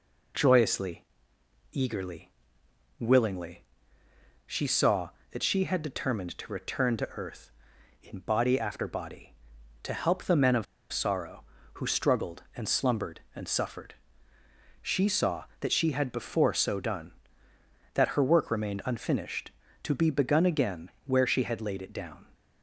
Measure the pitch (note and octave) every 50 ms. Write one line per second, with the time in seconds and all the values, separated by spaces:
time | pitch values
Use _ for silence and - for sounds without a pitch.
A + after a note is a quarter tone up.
0 | _ _ _ _ _ _ _ - - C3+ B2+ B2+ A2+ - - - G2 F#2 E2+ -
1 | _ _ _ _ _ _ _ _ _ _ _ _ _ _ - C#3+ C3 A#2+ A#2 G2
2 | F#2+ F#2 F2 F2 - _ _ _ _ _ _ _ _ _ _ _ _ _ _ _
3 | B2 A2+ C3 B2+ A2+ G#2 F#2+ F2+ F2 E2+ F2 - _ _ _ _ _ _ _ _
4 | _ _ _ - - - _ _ _ - - - D3+ C3 - - D3 A#2+ G#2 F#2
5 | F2 F2 - _ _ _ - B2 - - - F#3+ F#3 C#3+ F#3 E3 D#3 D3+ - -
6 | - C#3 A#2+ G2+ F#2 F2 - - - - G#2 F#2 - - - - C3 B2 A#2 G#2+
7 | C3+ - - - F#2+ E2+ - - - - _ - - - - - - _ _ _
8 | - - - F#2+ - - A2 A2 A#2+ B2+ B2+ B2+ A2+ G#2 - - G#2+ F#2 - F#2
9 | E2+ E2 D#2+ - - - - - - - - - - - - - - - A#2 -
10 | - E3 F#3 F3+ - - F3 D3+ C3+ B2+ B2 A#2 G#2 _ _ _ _ _ - -
11 | - G#2+ G2 F#2 E2+ E2 F#2+ - - - - - - - - - - - - -
12 | - D3 B2+ A2 G2+ F2 E2+ - - - - - A2 - - - - C3 A#2 G#2
13 | G2 E2+ E2 - - - - A#2 G2+ - - - A2 - - F2+ E2+ - - _
14 | _ _ _ - - - - - - - - - - - - - - - - -
15 | F#3+ G#3 - - - G2 F2 E2 - - - _ - B2+ - - - D#3+ C3 C#3
16 | C#3+ B2+ - A#2+ - - - E3 D3+ A#2 F#2+ - - - G#2 G2 F2+ A2+ G2+ E2+
17 | D#2+ F2 - - _ _ _ _ - - - _ _ _ _ _ _ _ _ -
18 | C3 - - D3 C3+ C3 E3 E3 - - A#2 G#2+ A2 G#2 G2+ G2+ - C3 A#2+ A2
19 | - - D3+ C3 F2 - - - - - _ _ _ _ - _ - - C#3 B2
20 | E3 D#3+ D3 - C3+ B2 D3 D#3 F3+ F3+ D#3+ C#3+ B2+ G2+ F2+ E2 E2 - _ _
21 | _ C3 C3 C3 C3 - - C3+ A2+ - A#2 G#2 A2 G#2 G2 F#2 F#2 - - G2+
22 | F2 E2 D#2 F2 G2 - - _ _ _ _ _